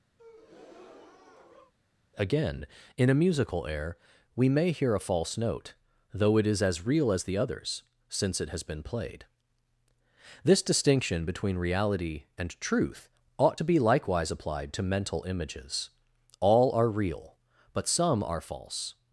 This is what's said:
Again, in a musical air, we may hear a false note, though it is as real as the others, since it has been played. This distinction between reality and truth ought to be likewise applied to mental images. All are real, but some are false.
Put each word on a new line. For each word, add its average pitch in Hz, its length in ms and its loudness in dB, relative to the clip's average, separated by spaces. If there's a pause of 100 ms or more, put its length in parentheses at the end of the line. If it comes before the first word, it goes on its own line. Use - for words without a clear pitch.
(2250)
Again, 98 500 -4 (320)
in 123 120 4
a 135 60 4
musical 143 500 0
air, 76 320 -6 (380)
we 127 140 4
may 160 220 2
hear 127 220 0
a 95 120 -2
false 92 320 -2
note, 110 360 -4 (400)
though 107 240 4
it 107 80 4
is 104 160 0
as 90 240 0
real 135 260 2
as 90 120 0
the 92 140 -2
others, - 460 -4 (260)
since 92 320 -2
it 82 80 -4
has 82 140 -8
been 78 200 -8
played. - 420 -8 (1160)
This 180 180 6
distinction 123 640 2
between 92 320 -2
reality 87 680 -2 (140)
and 87 220 -8
truth - 500 -2 (280)
ought - 220 2
to 170 80 -4
be 170 140 4
likewise 104 520 2
applied 80 420 -6
to 104 100 -4
mental 95 420 -2
images. 80 680 -6 (500)
All 113 320 6
are 117 160 2
real, 98 480 -4 (360)
but - 160 -4
some 156 340 2
are 82 180 -2
false. - 540 -12 (180)